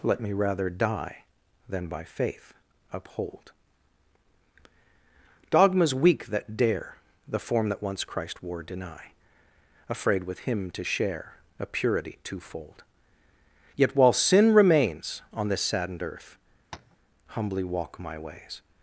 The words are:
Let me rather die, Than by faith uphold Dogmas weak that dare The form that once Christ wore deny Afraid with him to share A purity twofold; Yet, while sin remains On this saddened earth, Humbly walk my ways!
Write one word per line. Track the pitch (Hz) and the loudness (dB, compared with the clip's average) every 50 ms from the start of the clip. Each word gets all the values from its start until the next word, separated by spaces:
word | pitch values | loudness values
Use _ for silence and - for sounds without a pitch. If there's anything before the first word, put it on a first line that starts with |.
| - | 2
Let | 120 101 - | 0 0 0
me | 117 104 101 | -2 -4 -2
rather | 101 104 101 98 92 95 92 | 0 0 0 0 -2 -4 -4
die, | 90 92 113 107 110 85 76 - - - _ _ _ _ _ _ _ _ _ - | -2 -2 -2 0 0 -4 -6 -8 -12 -16 _ _ _ _ _ _ _ _ _ -8
Than | 95 90 90 | -8 -6 -6
by | 82 80 78 85 | -6 -8 -10 -10
faith | - - - 127 113 - - - - - _ _ _ _ _ _ _ | -12 -4 -4 -4 -4 -4 -10 -20 -20 -20 _ _ _ _ _ _ _
uphold | - 95 _ - - - 101 85 - - _ - _ _ _ _ _ _ _ _ _ _ _ _ _ _ _ _ _ _ _ _ _ _ _ - _ _ _ _ _ _ _ _ _ _ _ _ _ _ _ _ | -12 -12 _ -10 -8 -6 -6 -6 -8 -16 _ -20 _ _ _ _ _ _ _ _ _ _ _ _ _ _ _ _ _ _ _ _ _ _ _ -20 _ _ _ _ _ _ _ _ _ _ _ _ _ _ _ _
Dogmas | - 160 190 190 185 185 175 151 131 | 6 6 6 6 6 4 4 4 2
weak | 131 147 180 147 - - | 4 4 4 4 4 -4
that | - 101 104 - - 110 | -4 -4 -4 -4 -6 -2
dare | 107 123 113 104 82 - - - - _ _ _ _ _ | 0 2 2 2 -2 -6 -10 -18 -20 _ _ _ _ _
The | - 113 107 | -6 -6 -6
form | - - 123 113 110 104 | -4 -2 -2 0 0 0
that | 101 - 104 | -2 -4 -4
once | 98 98 92 - | -6 -6 -6 -8
Christ | - - 92 82 85 - - - | -6 -6 -8 -6 -8 -12 -12 -8
wore | 87 87 85 82 | -8 -8 -8 -8
deny | - 92 90 92 87 80 - - - _ _ _ _ _ _ _ _ _ _ _ _ _ _ _ - | -8 -10 -8 -8 -10 -12 -14 -18 -20 _ _ _ _ _ _ _ _ _ _ _ _ _ _ _ -8
Afraid | 117 - - 117 101 95 90 | -8 -2 0 0 0 0 -2
with | 90 90 - | -6 -10 -6
him | - 135 120 104 95 90 | -4 -4 -4 -4 -4 -6
to | - - 87 | -8 -8 -6
share | - - - 113 98 87 78 - - - - - _ _ - | -6 -2 -2 -2 -2 -2 -6 -10 -14 -20 -20 -20 _ _ -10
A | - | -10
purity | - - - - 120 107 87 78 - - _ _ | -8 -6 -2 0 0 0 0 -4 -6 -14 _ _
twofold; | - 98 87 - - - 82 76 78 - - - _ _ _ _ _ _ _ _ _ _ _ _ _ _ _ _ _ _ | -12 -12 -12 -12 -12 -14 -14 -14 -14 -20 -20 -20 _ _ _ _ _ _ _ _ _ _ _ _ _ _ _ _ _ _
Yet, | - 135 127 - | 2 2 2 6
while | 139 131 127 117 | 6 6 6 6
sin | - - - 185 196 214 226 214 | 4 2 6 6 6 6 8 8
remains | 214 202 185 165 151 127 92 78 78 - - - - - _ | 8 8 8 6 6 4 2 -2 -8 -12 -14 -14 -14 -18 _
On | - - 104 104 | -6 -4 0 0
this | 101 - | 0 -2
saddened | - - - 95 90 90 90 85 | -2 -4 -2 -2 -4 -4 -6 -6
earth, | 90 80 - - - - - _ _ _ _ _ _ _ - - _ _ _ _ _ _ _ _ _ | -6 -8 -8 -12 -18 -20 -20 _ _ _ _ _ _ _ -18 -18 _ _ _ _ _ _ _ _ _
Humbly | _ - 117 107 101 95 98 92 | _ -6 -4 -4 -2 -2 -4 -4
walk | 90 90 90 82 - - - | -2 -4 -4 -4 -6 -10 -12
my | 92 80 78 | -10 -10 -10
ways! | 78 78 78 82 85 - - - - _ _ _ _ | -10 -10 -12 -14 -14 -18 -18 -18 -18 _ _ _ _